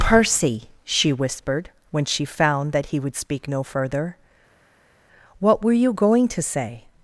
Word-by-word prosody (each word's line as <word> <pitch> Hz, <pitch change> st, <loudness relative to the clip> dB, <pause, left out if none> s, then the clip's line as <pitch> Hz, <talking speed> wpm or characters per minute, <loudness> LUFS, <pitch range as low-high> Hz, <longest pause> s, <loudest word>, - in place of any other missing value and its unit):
"Percy!" 190 Hz, -, +4 dB, 0.2 s
she 155 Hz, -, +3 dB
whispered, 135 Hz, +4 st, -4 dB, 0.2 s
when 150 Hz, -2 st, -1 dB
she 150 Hz, -, 0 dB
found 145 Hz, -1 st, 0 dB
that 145 Hz, -3 st, 0 dB
he 150 Hz, -, -3 dB
would 140 Hz, -2 st, -6 dB
speak 140 Hz, -1 st, -6 dB
no 135 Hz, -1 st, -2 dB
further. 140 Hz, +6 st, -4 dB, 1.2 s
"What 215 Hz, +1 st, +4 dB
were 235 Hz, +1 st, +4 dB
you 250 Hz, +1 st, +3 dB
going 225 Hz, +5 st, +4 dB
to 205 Hz, -7 st, -5 dB
say?" 120 Hz, -7 st, -4 dB
150 Hz, 155 wpm, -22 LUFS, 135-205 Hz, 1.2 s, Percy